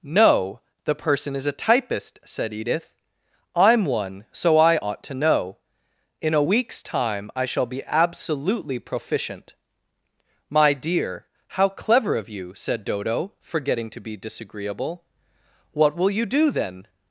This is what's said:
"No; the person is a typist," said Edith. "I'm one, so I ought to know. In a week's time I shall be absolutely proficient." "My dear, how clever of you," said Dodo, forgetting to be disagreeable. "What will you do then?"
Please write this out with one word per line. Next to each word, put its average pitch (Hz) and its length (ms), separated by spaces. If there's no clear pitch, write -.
"No; 139 580
the 151 100
person 143 400
is 135 100
a 143 60
typist," - 720
said 110 280
Edith. 113 420
"I'm 208 300
one, 101 460
so 160 260
I 165 200
ought - 280
to 143 100
know. 127 440
In 160 120
a 147 100
week's 202 420
time 107 520
I 131 100
shall 131 200
be 127 200
absolutely 160 960
proficient." - 760
"My 147 240
dear, 131 540
how 196 200
clever 214 460
of 110 140
you," 95 260
said 113 300
Dodo, 113 540
forgetting 123 520
to 120 100
be 107 160
disagreeable. 104 840
"What 147 240
will 185 160
you 214 140
do 277 260
then?" 95 360